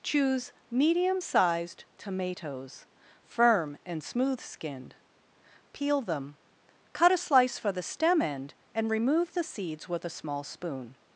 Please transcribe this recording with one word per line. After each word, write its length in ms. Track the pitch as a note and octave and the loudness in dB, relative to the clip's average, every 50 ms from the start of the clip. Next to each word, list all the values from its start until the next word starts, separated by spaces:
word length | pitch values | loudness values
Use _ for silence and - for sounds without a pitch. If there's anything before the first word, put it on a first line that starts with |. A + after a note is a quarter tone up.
| - | -6
Choose 480 | - - D4 C#4 C4+ C4 B3+ - - - _ _ _ | 0 2 2 2 2 2 0 -4 -8 -16 _ _ _
medium 520 | A#3 B3 C#4+ D#4+ E4+ F4 F4+ F#4 F#4+ F#4 | 0 2 2 4 4 4 2 2 2 0
sized 680 | F4 - - A3+ F#3 F3 E3+ E3+ E3+ F3 - - - _ _ | -2 2 2 4 4 4 2 0 -4 -6 -10 -18 -20 _ _
tomatoes, 880 | - - G3+ F#3+ F#3+ F#3 F3+ F3+ - - D3+ C#3 C3 C3+ C3 - - - _ _ _ _ - - _ | -12 -8 -4 -4 -2 -2 -4 -4 -6 -8 -8 -8 -8 -10 -12 -14 -20 -20 _ _ _ _ -20 -20 _
firm 540 | _ _ - - A#3+ A#3+ A3 F#3 D#3+ D3 C#3+ - _ | _ _ 2 4 6 6 6 4 0 -2 -8 -12 _
and 180 | F3+ F3 D#3+ | -6 -6 -6
smooth 360 | - - - A#3+ C4 C4+ C4+ B3 | -8 -6 -2 -2 0 0 -2 -4
skinned. 560 | - - - _ - D3+ C#3 C3 B2+ B2 - - _ _ _ _ _ _ _ _ _ - - - _ _ | -8 -16 -14 _ -8 -8 -8 -8 -12 -16 -18 -20 _ _ _ _ _ _ _ _ _ -20 -20 -20 _ _
Peel 280 | - - C#4+ C#4+ D4 C#4+ | -10 -4 0 0 0 0
them, 360 | A#3+ F#3+ D#3+ C#3+ C3+ C#3+ D3 _ _ _ _ _ _ _ _ _ _ _ | 0 -2 -2 -2 -4 -8 -12 _ _ _ _ _ _ _ _ _ _ _
cut 180 | _ - E4 F4+ | _ 4 6 6
a 60 | F#4 | 6
slice 420 | E4+ - - D4+ C4 B3+ B3 - - | 4 0 4 6 6 6 4 -2 -2
for 140 | - G#3+ | -2 -2
the 100 | F3+ F3+ | -2 -2
stem 380 | E3+ - - _ D#4+ E4 F#4 E4+ | -6 -8 -4 _ 2 4 4 4
end 340 | G3+ D3+ C#3+ C3+ C3+ C#3+ - _ _ _ _ | 2 0 -2 -4 -8 -10 -14 _ _ _ _
and 160 | A3+ A3 A3 | -2 0 0
remove 420 | A3 A3 A3+ B3+ D4+ E4 F4 - - | 0 0 2 2 2 2 0 0 -2
the 100 | F4+ E4+ | -4 -4
seeds 460 | - - - F#3+ E3 D#3 D#3 - - | -4 -6 -6 -6 -6 -6 -8 -4 -4
with 160 | F3 E3 - | -4 -4 -4
a 40 | E3+ | -6
small 340 | - - - D#3 C#3+ C#3+ C#3+ | -8 -6 -6 -6 -6 -6 -6
spoon. 540 | - - - - E3+ C#3 C3 B2 A#2+ C3 _ _ _ _ | -10 -12 -8 -6 -6 -6 -6 -8 -12 -16 _ _ _ _